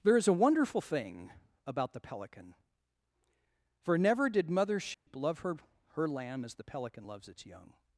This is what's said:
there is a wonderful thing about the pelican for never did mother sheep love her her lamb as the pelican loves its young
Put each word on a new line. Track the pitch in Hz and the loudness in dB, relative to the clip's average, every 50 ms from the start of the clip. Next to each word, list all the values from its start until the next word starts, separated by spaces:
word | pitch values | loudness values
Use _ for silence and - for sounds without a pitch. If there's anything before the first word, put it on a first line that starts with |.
| - | 6
there | 208 233 | 6 6
is | 240 190 | 8 6
a | 208 180 | 6 6
wonderful | 175 220 285 320 320 285 - - - | 6 6 6 6 4 2 2 0 -4
thing | - - 165 143 110 95 90 90 85 90 - - _ _ _ _ _ | -2 -2 -4 -4 -4 -6 -10 -12 -14 -16 -16 -20 _ _ _ _ _
about | 139 123 139 131 120 - | -6 -4 -4 -4 -4 -6
the | 123 | -14
pelican | - - 123 101 101 - - 101 90 90 87 _ _ _ _ _ _ _ _ _ _ _ _ _ _ _ _ _ _ _ _ _ _ _ _ _ | -12 -12 -10 -10 -10 -12 -14 -18 -20 -20 -20 _ _ _ _ _ _ _ _ _ _ _ _ _ _ _ _ _ _ _ _ _ _ _ _ _
for | _ 175 170 165 | _ 0 2 4
never | 185 202 240 240 277 269 | 4 4 4 4 0 2
did | 208 208 175 156 | 2 0 0 2
mother | 175 185 202 202 208 196 | 0 0 0 0 -2 -4
sheep | - - - _ _ _ - | -4 -8 -12 _ _ _ -10
love | 135 139 156 165 - | -4 -4 -4 -4 -4
her | - 185 165 151 - _ _ _ _ _ - | -6 -6 -6 -6 -10 _ _ _ _ _ -2
her | 151 160 | -2 -2
lamb | 156 143 131 127 123 131 131 120 | -2 -2 -4 -6 -6 -6 -8 -8
as | 113 - | -8 -10
the | - - | -14 -14
pelican | - - 139 123 117 - 117 104 | -10 -8 -8 -8 -8 -10 -14 -14
loves | 101 104 101 98 | -14 -14 -14 -16
its | 101 90 - - | -18 -18 -18 -18
young | 104 90 92 85 - - _ _ _ _ | -18 -18 -20 -20 -20 -20 _ _ _ _